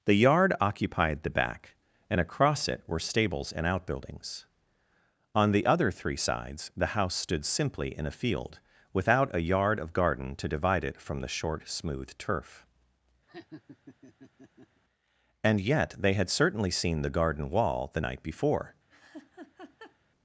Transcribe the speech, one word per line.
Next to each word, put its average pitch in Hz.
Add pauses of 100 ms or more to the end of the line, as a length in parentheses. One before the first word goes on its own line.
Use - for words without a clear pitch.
The 104
yard 151
occupied 92
the -
back, 60 (340)
and 101
across 135
it 64
were 82
stables 85
and 80
outbuildings. 80 (880)
On 104
the 101
other 143
three 73
sides 65
the 87
house 92
stood 78
simply 78
in 78
a 71
field, 87 (340)
without 117
a 85
yard 98
of 82
garden 69
to -
divide 78
it 69
from 71
the 65
short -
smooth 67
turf. - (2750)
And 107
yet 117
they 98
had 98
certainly 110
seen 82
the 71
garden 73
wall 71
the 80
night 65
before. 107 (1500)